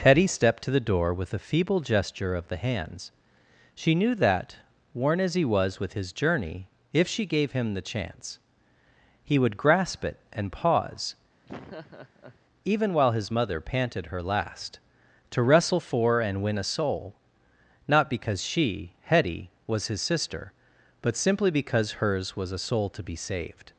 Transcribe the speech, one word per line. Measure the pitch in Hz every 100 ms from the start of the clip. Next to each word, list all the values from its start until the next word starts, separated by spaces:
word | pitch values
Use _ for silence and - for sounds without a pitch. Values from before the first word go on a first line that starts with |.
'Hetty | 131 139
stepped | 190 - 117 -
to | -
the | 131
door | 110 92 85
with | 90 92
a | 104
feeble | - 156 185 190
gesture | 131 104 - - 95
of | 90 85
the | 90
hands. | 127 117 - 92 - _ _ _ _ _ _
She | - -
knew | 160 226
that, | 233 113 92 - - _ _ _
worn | 123 135 170
as | 190
he | 175
was | 139 101 95 -
with | 98
his | 107 92
journey, | - 147 170 82 90 95 _ _
if | 147 180
she | - 196
gave | 151 143
him | 131 113
the | 98
chance | - 110 85 - - - _ _ _ _ _ _ _ _
he | - 143
would | 123
grasp | 104 143 175 185 -
it | 85 - _
and | 113 101
pause, | - 170 139 - - - - _ _ _ - - 165 - 139 - _ 123 _ _ _
even | 180 208 214
while | 165 131
his | 113 95
mother | 113 113 82
panted | - 127 123 104 82
her | 92
last, | 87 101 85 - - - _ _ _ _ _
to | -
wrestle | 120 160 - 175
for | - 123 117 117
and | 107 98
win | 104 104
a |
soul | 98 - 147 92 92 - _ _ _ _ _ _ -
not | 147 139
because | 120 - 98
she, | - - 139 87 87 _
Hetty, | - 165 95 85 90 _ -
was | 110 -
his | 104
sister, | - 170 - 80 - _ _ _ _ _
but | 120 -
simply | 190 196 196
because | 147 - 120 110 -
hers | 107 95 95
was | - 92
a | 92
soul | - 117 101
to | -
be | 87
saved. | 82 - 92 80 - -